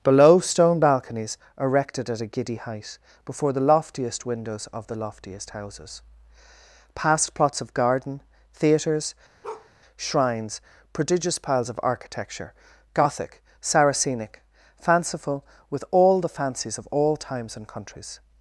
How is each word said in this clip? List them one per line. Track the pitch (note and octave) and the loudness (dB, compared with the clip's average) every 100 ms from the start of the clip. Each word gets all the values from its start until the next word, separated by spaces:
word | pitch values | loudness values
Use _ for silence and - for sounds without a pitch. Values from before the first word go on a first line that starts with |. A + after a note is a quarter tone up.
Below | - C3+ D3 F3+ | 6 8 10 8
stone | - - E3+ E3+ | 4 2 4 4
balconies, | D3+ C3 - A#2 G#2+ - _ - | 4 2 -2 -10 -10 -12 _ -6
erected | C3+ C#3 C#3 - A#2+ | 0 0 -2 -8 -6
at | A2 | -6
a | A2 | -6
giddy | - B2 | -6 -6
height, | A2+ - G#2+ - - _ _ | -8 -10 -12 -14 -20 _ _
before | - C3 D3 | -16 -4 -2
the | C3+ C3+ | 0 4
loftiest | D#3 - - A#2+ - | 4 4 -8 -6 -6
windows | B2 A#2 A2+ G#2+ - | -8 -8 -8 -10 -10
of | A2+ G#2 | -14 -10
the | A2+ | -8
loftiest | G#2+ - - F#2+ - | -8 -12 -18 -16 -14
houses. | G#2+ G2+ - D#2 - _ _ _ _ _ _ - _ _ | -12 -14 -16 -18 -20 _ _ _ _ _ _ -20 _ _
Past | - D#3+ D#3 - | -4 0 0 0
plots | - D3 - | 0 0 0
of | A#2+ | -8
garden, | - B2 C3 C3+ C#3 _ _ _ | -2 0 0 -4 -12 _ _ _
theatres, | - D#3 D3+ E3 D#3 - - _ _ - - _ _ _ _ | 0 2 2 2 -4 -6 -12 _ _ -16 -16 _ _ _ _
shrines, | - D3+ C3 A2+ A2 - _ _ _ | -4 0 0 -2 -6 -12 _ _ _
prodigious | - C#3+ F3+ F3 - | -6 -2 0 -2 -6
piles | - C3 A#2 | -2 -2 -2
of | A2 | -4
architecture, | B2+ A#2+ - - G2+ - - _ _ _ _ | -4 -4 -8 -10 -10 -12 -16 _ _ _ _
Gothic, | - D3 - F2 - _ _ | 0 0 0 -12 -12 _ _
Saracenic, | - D#3+ D3 C3+ C#3+ B2 G#2+ - _ _ _ _ | 0 4 4 2 -2 -4 -8 -14 _ _ _ _
fanciful | - E3+ E3 E3 - C#3 _ - _ | 2 2 2 -8 -6 -8 _ -20 _
with | C#3 - | -8 0
all | F#3 F#3 F#3+ | 4 6 4
the | E3+ | -2
fancies | - C3+ B2+ A2+ G#2+ | -4 -6 -6 -10 -10
of | - | -4
all | D3 D3+ D3+ | 0 0 -2
times | - B2+ A2+ | -6 -8 -8
and | A#2 G#2+ | -14 -14
countries. | A2+ G2+ - - - _ _ | -14 -14 -16 -18 -18 _ _